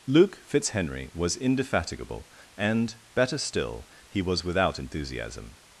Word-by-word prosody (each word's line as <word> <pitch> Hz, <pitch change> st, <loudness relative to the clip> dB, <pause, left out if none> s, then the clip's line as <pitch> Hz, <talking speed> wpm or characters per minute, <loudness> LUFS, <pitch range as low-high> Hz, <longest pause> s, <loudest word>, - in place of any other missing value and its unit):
Luke 170 Hz, +8 st, +7 dB
FitzHenry 85 Hz, -, 0 dB
was 85 Hz, +1 st, 0 dB
indefatigable, 130 Hz, -8 st, -1 dB, 0.3 s
and, 110 Hz, +3 st, +1 dB, 0.2 s
better 125 Hz, +4 st, +3 dB
still, 135 Hz, -, -3 dB, 0.2 s
he 100 Hz, -, -1 dB
was 90 Hz, 0 st, +1 dB
without 90 Hz, -1 st, +2 dB
enthusiasm. 65 Hz, -5 st, -8 dB
100 Hz, 115 wpm, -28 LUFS, 85-130 Hz, 0.3 s, Luke